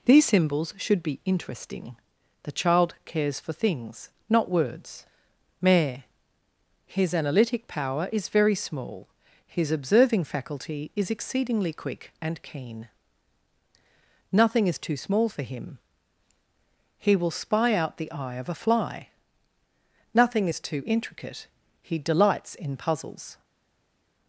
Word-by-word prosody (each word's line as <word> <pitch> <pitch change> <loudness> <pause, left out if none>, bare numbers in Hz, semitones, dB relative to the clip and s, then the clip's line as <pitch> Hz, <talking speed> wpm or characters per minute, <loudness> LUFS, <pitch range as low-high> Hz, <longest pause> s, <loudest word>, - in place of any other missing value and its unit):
These 295 +5 +10
Symbols 160 - +2
should 200 -4 +1
be 150 -4 -4
Interesting. 125 -9 -5 0.5
The 145 - -8
child 175 -1 +3
cares 145 -4 -2
for 160 - -7
things, 150 - -3 0.2
not 225 -2 +4
words; 165 -8 -2 0.6
mare 155 -9 +4 0.8
his 185 -2 0
analytic 215 - +2
power 145 +3 -3
is 215 -4 -2
very 210 0 +5
small, 150 -8 -7 0.4
his 165 -3 -2
observing 205 - +4
faculty 145 +2 -7
is 205 0 -1
exceedingly 225 -5 -1
quick 155 - -9
and 160 0 -5
keen; 120 -6 -12 1.4
nothing 225 0 +5
is 165 -7 -1
too 150 +1 -4
small 215 +9 +1
for 145 - -7
him; 125 -2 -10 1.2
he 205 -1 +4
will 175 -3 0
spy 220 +7 +1
out 160 -4 -1
the 160 0 -6
eye 130 -5 -7
of 130 - -8
a 175 - -3
fly; 230 +5 -1 1.1
nothing 235 -5 +5
is 165 - -2
too 145 -3 -4
intricate, 225 +1 -4 0.3
he 165 - -4
delights 165 +7 +2
in 140 -6 -7
puzzles. 155 +4 -5
170 Hz, 125 wpm, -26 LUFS, 145-210 Hz, 1.4 s, These